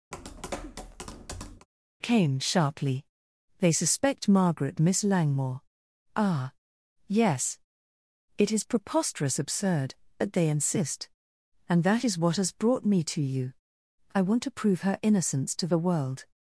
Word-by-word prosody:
came 175 - +2
sharply. 140 -3 0 0.5
"They 175 -3 +4
suspect 210 - +2
Margaret 170 -8 +3
Miss 185 +6 +3
Langmore." 140 -9 0 0.5
"Ah!" 165 -11 0 0.6
"Yes. 200 - +1 0.8
It 205 +1 +3
is 215 -2 +1
preposterous 240 - -1
absurd, 155 -3 -2 0.2
but 200 - -3
they 165 -4 +2
insist. 150 +2 -1 0.6
And 170 -1 +3
that 225 +7 +2
is 230 -9 0
what 170 0 +1
has 190 -3 0
brought 235 +1 0
me 200 -5 +3
to 155 +2 -4
you. 130 -2 -3 0.6
I 200 - +3
want 220 +6 +1
to 275 - -5
prove 200 -7 0
her 195 +2 -1
innocence 175 -10 +1
to 185 - -2
the 175 - +2
world. 160 -7 -2
175 Hz, 125 wpm, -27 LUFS, 145-205 Hz, 0.8 s, They